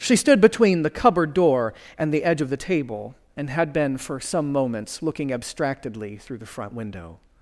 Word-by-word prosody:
She 250 Hz, -, +4 dB
stood 280 Hz, +5 st, +5 dB
between 220 Hz, -5 st, +6 dB
the 155 Hz, -, 0 dB
cupboard 175 Hz, -6 st, +2 dB
door 130 Hz, -, +2 dB, 0.2 s
and 155 Hz, -1 st, -2 dB
the 155 Hz, -1 st, 0 dB
edge 170 Hz, -2 st, +1 dB
of 145 Hz, -, -3 dB
the 140 Hz, -, -3 dB
table, 125 Hz, -, -5 dB, 0.2 s
and 145 Hz, -1 st, -7 dB
had 155 Hz, +1 st, -1 dB
been 145 Hz, -4 st, -1 dB
for 135 Hz, +1 st, -8 dB
some 150 Hz, +2 st, -3 dB
moments 125 Hz, -6 st, -3 dB
looking 150 Hz, -4 st, -4 dB
abstractedly 120 Hz, -5 st, -6 dB
through 120 Hz, +4 st, -14 dB
the 110 Hz, -, -17 dB
front 100 Hz, +1 st, -12 dB
window. 95 Hz, -8 st, -13 dB
140 Hz, 195 wpm, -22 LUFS, 115-165 Hz, 0.2 s, between